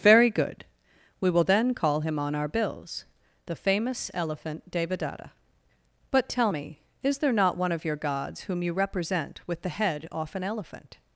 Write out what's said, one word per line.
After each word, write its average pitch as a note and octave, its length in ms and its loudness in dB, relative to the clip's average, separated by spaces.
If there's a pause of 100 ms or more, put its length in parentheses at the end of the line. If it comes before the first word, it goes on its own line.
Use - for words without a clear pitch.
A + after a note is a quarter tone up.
"Very A3+ 300 8
good! - 340 -4 (540)
We F#3 100 2
will E3+ 140 4
then A3+ 320 4
call D3+ 240 2
him D#3 180 -2
on D3 160 -2
our D3+ 140 -2
bills, E3+ 580 -4 (400)
'The E3+ 100 -4
Famous G#3+ 600 -2
Elephant D#3 580 -6
Devadatta'.... E3+ 600 -4 (800)
But, C4 200 2
tell A3+ 240 2
me, D3 280 -6 (240)
is C#4 160 2
there C#4 140 2
not G3 240 4
one F3+ 160 0
of E3 100 -2
your D3+ 140 -2
gods C#3+ 440 -4
whom F3 200 -4
you F3 140 -2
represent F3+ 720 -2
with F3 160 -4
the F3 80 -2
head D#3+ 400 -2
off D#3 240 -6
an F#3 80 -4
elephant?" - 560 -8 (160)